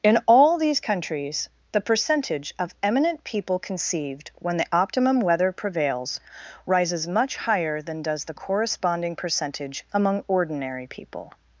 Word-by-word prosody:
In 215 +2 +7
all 280 +9 +9
these 305 -3 +2
countries 155 -7 -3 0.3
the 210 - +3
percentage 225 - 0
of 180 -1 -4
eminent 300 +10 +1
people 190 -4 -3
conceived 155 -7 -4
when 175 0 -4
the 165 - +1
optimum 255 +9 +3
weather 180 -2 +3
prevails 150 -10 -2 0.5
rises 175 -3 +1
much 225 +9 0
higher 160 -9 0
than 160 0 -7
does 155 -2 -3
the 160 - -9
corresponding 175 -3 -1
percentage 145 -5 -3
among 200 0 +1
ordinary 145 -9 -2
people. - - -13
180 Hz, 135 wpm, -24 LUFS, 155-215 Hz, 0.5 s, all